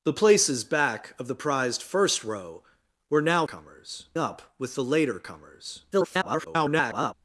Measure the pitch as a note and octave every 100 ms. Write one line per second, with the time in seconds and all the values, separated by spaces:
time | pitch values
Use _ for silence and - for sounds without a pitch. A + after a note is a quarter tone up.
0 | - D3 G#3+ G3+ - B2+ G#2 D#3 C#3+ G#2+
1 | - - B2 B2+ D3 C3+ B2+ A#2 - F#3+
2 | F#3+ - A2 G#2+ F2 E2 _ _ _ _
3 | _ D3+ D3+ E3+ D#3 E2+ D2+ - - -
4 | - E3 B2 E2+ - _ B2 C#3 B2 D3+
5 | C#3+ F#2+ - D#2+ C#2 C2+ - - _ F#3+
6 | F3 F#3 F#3+ D3 - E3 D3 D#3 B2 A2
7 | B2+ -